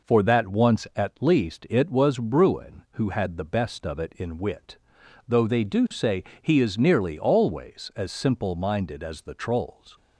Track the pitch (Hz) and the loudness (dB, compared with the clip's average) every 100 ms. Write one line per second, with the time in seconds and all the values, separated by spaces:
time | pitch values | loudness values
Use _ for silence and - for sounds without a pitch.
0 | _ 113 101 117 95 101 120 110 - - | _ 4 4 2 2 2 4 4 -2 -4
1 | 101 _ 135 175 85 - - 117 185 123 | -6 _ 2 2 0 -8 -2 -2 0 2
2 | 143 131 113 139 180 101 - - _ - | 0 0 -2 4 4 2 -8 -20 _ -4
3 | 107 98 92 82 80 110 120 - 87 73 | -2 -2 -4 -4 -4 -2 -4 -6 -8 -6
4 | 82 - 87 80 101 - - - _ _ | -8 -8 -10 -4 -6 -6 -14 -20 _ _
5 | - - - 120 110 120 101 220 247 - | -20 -20 0 2 2 0 0 0 0 0
6 | 120 95 - - - 151 117 98 151 151 | -2 -2 -6 -8 2 2 2 2 4 4
7 | 92 76 120 196 190 76 - - - - | 0 -2 2 2 2 -2 -12 -18 -14 -8
8 | 95 - 139 123 98 85 95 104 85 71 | -8 -2 -2 0 -2 -2 -2 -2 -4 -8
9 | 82 78 - - - 120 - _ - - | -10 -12 -14 -10 -4 -2 -4 _ -20 -20
10 | _ | _